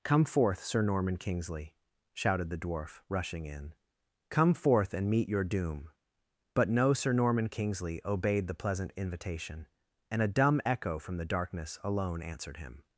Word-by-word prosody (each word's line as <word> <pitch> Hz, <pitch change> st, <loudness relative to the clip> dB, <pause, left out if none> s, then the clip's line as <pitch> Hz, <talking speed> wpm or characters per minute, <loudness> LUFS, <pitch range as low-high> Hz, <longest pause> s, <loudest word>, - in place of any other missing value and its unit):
"Come 150 Hz, +2 st, +6 dB
forth, 120 Hz, -9 st, +2 dB
Sir 115 Hz, -, +1 dB
Norman 95 Hz, -3 st, +1 dB
Kingsley!" 85 Hz, -3 st, -6 dB, 0.4 s
shouted 95 Hz, -3 st, 0 dB
the 90 Hz, -, -5 dB
dwarf, 80 Hz, -2 st, -6 dB
rushing 90 Hz, -4 st, -4 dB
in. 75 Hz, +1 st, -11 dB, 0.5 s
"Come 160 Hz, +3 st, +6 dB
forth 120 Hz, -, +4 dB
and 100 Hz, +1 st, -1 dB
meet 110 Hz, -1 st, +2 dB
your 100 Hz, -2 st, +1 dB
doom!" 85 Hz, -5 st, -4 dB, 0.6 s
But -, -, +4 dB
no 125 Hz, +4 st, +5 dB
Sir 135 Hz, -1 st, +1 dB
Norman 120 Hz, -2 st, +3 dB
Kingsley 95 Hz, -6 st, -4 dB
obeyed 100 Hz, -1 st, 0 dB
the 95 Hz, -, -4 dB
pleasant 95 Hz, 0 st, -3 dB
invitation, 85 Hz, -4 st, -7 dB, 0.4 s
and 110 Hz, 0 st, 0 dB
a 110 Hz, -, +4 dB
dumb 140 Hz, +7 st, +5 dB
echo 110 Hz, -11 st, -1 dB
from 90 Hz, +3 st, -8 dB
the 85 Hz, -, -4 dB
darkness 90 Hz, -2 st, -4 dB
alone 95 Hz, -4 st, -2 dB
answered 80 Hz, 0 st, -9 dB
him. -, -, -14 dB
95 Hz, 160 wpm, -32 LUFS, 85-110 Hz, 0.6 s, Come